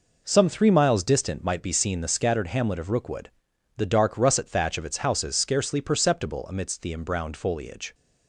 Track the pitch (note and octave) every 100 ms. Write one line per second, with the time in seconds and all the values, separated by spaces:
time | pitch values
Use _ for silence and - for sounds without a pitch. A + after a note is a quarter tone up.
0 | _ _ - G3+ F#3 - G#3+ E3 C#3+ G#2+
1 | F2 C3+ - D2+ F2+ F2 F#2 E2 G2+ F2+
2 | D#2+ - A#2 A2+ F2 B2+ A#2 F2 E2+ A#2
3 | - C2 - _ _ _ _ - G2+ A2
4 | A2 - B2+ - - F#2+ D#2+ - D#2 -
5 | C#3+ A2 C#2+ - - C3+ - D3 - D3
6 | - E3+ E2 C#2+ - F#2+ F2+ - F2 D#2+
7 | E2 F2 D#2+ D#2 G2 D#2+ B1 - - _
8 | _ _